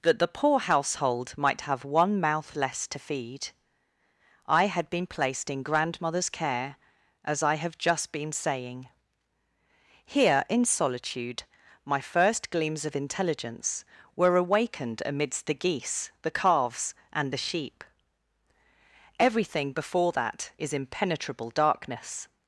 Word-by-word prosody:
That - - +5
the - - +4
poor 290 -2 +3
household 130 - +1
might 140 -1 +2
have 135 -2 -3
one 170 +8 +3
mouth 155 -2 0
less 135 -3 -2
to - - -7
feed, 135 -3 -7 1.0
I - - +6
had 175 -6 -2
been 175 0 -2
placed 135 -5 -2
in 135 -1 -5
grandmother's 165 +4 0
care, 135 -2 -3 0.5
as 150 0 -1
I 150 0 +4
have 165 +1 -5
just 170 -2 +1
been 155 0 -5
saying. 130 -3 -4 1.2
Here, 255 - +5
in 240 +4 +4
solitude, 125 - 0 0.4
my 140 -1 0
first 180 - +3
gleams 155 -2 -1
of 155 -1 -5
intelligence 140 -4 -3 0.3
were 180 +1 +5
awakened 180 - +1
amidst 145 -1 -2
the 155 - 0
geese, 180 +6 -2
the - - -1
calves - - +2 0.2
and - - -1
the - - -3
sheep. - - -4 1.4
Everything 190 - +2
before 175 +4 +1
that - - -3
is 155 -1 -5
impenetrable 140 - -3
darkness. 150 +6 -1
150 Hz, 130 wpm, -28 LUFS, 135-175 Hz, 1.4 s, I